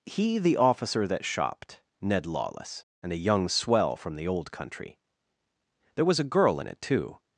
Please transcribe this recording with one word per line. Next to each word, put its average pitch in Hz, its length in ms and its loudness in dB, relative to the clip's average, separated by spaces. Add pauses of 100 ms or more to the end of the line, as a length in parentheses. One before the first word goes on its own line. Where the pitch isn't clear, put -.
He 226 320 0
the 175 200 2
officer 117 500 2
that 90 180 -2
'shopped' - 540 -4 (220)
Ned 95 240 0
Lawless, 55 600 -6 (180)
and 90 80 -6
a 85 60 -2
young 95 320 2
swell 98 460 2
from 80 200 -8
the 78 120 -6
old 90 240 -2
country. - 480 -12 (960)
There 156 100 2
was 170 140 4
a 156 40 0
girl 135 360 4
in 67 100 -6
it 50 140 -12
too. 90 380 -2 (180)